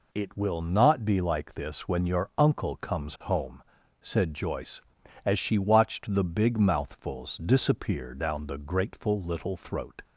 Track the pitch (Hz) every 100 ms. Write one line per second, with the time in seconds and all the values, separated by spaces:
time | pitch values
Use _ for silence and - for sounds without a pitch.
0 | _ 104 98 - 101 85 85 95 135 156
1 | 107 98 87 78 - - 73 - - 87
2 | 87 90 - - 151 147 82 69 - 85
3 | 71 - - 90 65 65 _ _ _ _
4 | - 117 87 76 90 69 64 - _ _
5 | - - - 110 - 107 95 110 113 -
6 | - 98 90 87 113 113 98 76 73 -
7 | - 65 64 - 85 131 - - - 80
8 | 64 65 80 76 73 71 71 92 98 -
9 | 107 104 87 82 - 92 - 82 64 -
10 | -